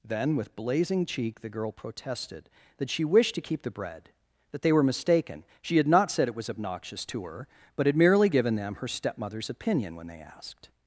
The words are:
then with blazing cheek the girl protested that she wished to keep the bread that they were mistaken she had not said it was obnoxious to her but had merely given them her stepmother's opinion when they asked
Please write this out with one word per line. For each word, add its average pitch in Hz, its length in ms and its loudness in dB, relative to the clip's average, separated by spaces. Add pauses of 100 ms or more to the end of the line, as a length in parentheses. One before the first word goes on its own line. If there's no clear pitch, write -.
then 113 320 -2
with 117 200 -4
blazing 165 500 -2
cheek 113 360 -6
the 113 80 -10
girl 110 220 -6
protested - 800 -10 (280)
that 135 120 -4
she 160 160 -2
wished 214 300 4
to 160 60 -4
keep - 220 -6
the 117 80 -6
bread 87 380 -12 (420)
that 147 100 -10
they 165 100 2
were 156 120 6
mistaken 135 600 0 (180)
she 170 160 0
had 147 100 4
not 175 240 6
said 143 160 2
it 113 80 -6
was 113 140 -6
obnoxious 98 560 -8
to 104 200 -8
her 87 220 -12 (280)
but 143 100 0
had 143 100 4
merely 190 340 6
given 123 300 2
them 104 200 -6
her 127 120 -8
stepmother's 110 600 -6
opinion 110 460 -2
when 82 100 -12
they 82 140 -14
asked - 500 -20 (160)